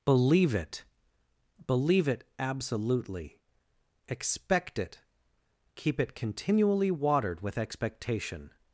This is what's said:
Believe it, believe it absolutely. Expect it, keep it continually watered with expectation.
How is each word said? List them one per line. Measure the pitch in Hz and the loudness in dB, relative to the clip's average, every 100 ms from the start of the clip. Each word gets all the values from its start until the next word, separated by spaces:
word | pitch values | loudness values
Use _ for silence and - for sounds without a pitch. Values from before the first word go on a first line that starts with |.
Believe | - 131 127 175 175 | 4 4 6 6 4
it, | 101 80 - - _ _ _ _ _ _ _ - | 2 -4 -14 -18 _ _ _ _ _ _ _ -2
believe | 127 147 190 147 | 0 4 4 2
it | 117 - - | -2 -6 -6
absolutely. | 131 135 - 110 110 127 101 92 78 _ _ _ _ _ _ _ - | -4 -4 -4 -2 0 0 -2 -10 -10 _ _ _ _ _ _ _ -12
Expect | 123 - - - 180 - - | -8 -6 -8 0 -2 0 -6
it, | 90 - _ _ _ _ _ _ _ | -6 -10 _ _ _ _ _ _ _
keep | - 156 131 | -6 -4 -2
it | 123 - | -4 -4
continually | 110 104 - 214 208 202 196 | -8 -6 0 2 2 2 0
watered | 165 147 143 104 87 | 0 2 2 0 -4
with | 101 104 | -6 -4
expectation. | 110 - 113 - - 113 - 82 73 _ _ | -6 -4 -6 -6 -6 -4 -6 -12 -14 _ _